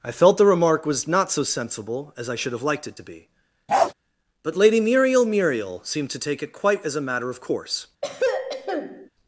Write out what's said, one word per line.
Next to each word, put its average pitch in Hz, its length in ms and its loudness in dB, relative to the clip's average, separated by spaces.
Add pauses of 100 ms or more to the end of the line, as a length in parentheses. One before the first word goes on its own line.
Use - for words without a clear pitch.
I 120 80 -8
felt 180 260 6
the 202 100 6
remark 165 400 4
was 143 200 -2
not 175 240 0
so 147 120 -2
sensible 123 720 -6
as 120 100 -10
I 123 80 -6
should 120 180 -6
have 117 100 -8
liked 147 240 -2
it 104 100 -16
to - 80 -20
be. 82 260 -20 (1160)
But 165 120 -6
Lady 220 240 6
Muriel 254 460 4
Muriel 131 580 -2
seemed 147 280 -6
to 131 80 -10
take 147 240 -6
it - 80 -12
quite 202 340 -2
as - 100 -6
a 151 60 -4
matter 123 300 -4
of 120 100 -14
course. - 460 -8 (1400)